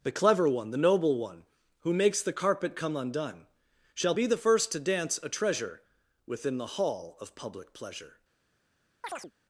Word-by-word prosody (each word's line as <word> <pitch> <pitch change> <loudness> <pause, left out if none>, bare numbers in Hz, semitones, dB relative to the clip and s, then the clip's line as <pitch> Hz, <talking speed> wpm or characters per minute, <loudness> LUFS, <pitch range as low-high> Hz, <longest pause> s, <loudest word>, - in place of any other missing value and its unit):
'The - - -3
clever 190 -5 +5
one, 120 -5 -3
the 125 - -5
noble 165 -3 +4
one, 95 -8 -9 0.3
Who 170 - -1
makes 200 +2 +3
the 185 -3 -3
carpet 190 -1 -1
come 160 -2 -4
undone, 130 - -6 0.5
Shall 175 -2 +1
be 225 +7 +1
the 235 -2 +2
first 225 0 +3
to 160 - -3
dance 170 +1 -1
a - - -7
treasure - - -2 0.5
Within 135 -2 -4
the 120 -2 -6
Hall 200 - -4
of - - -14
public - - -13
pleasure. - - -14
170 Hz, 165 wpm, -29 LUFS, 140-200 Hz, 0.5 s, clever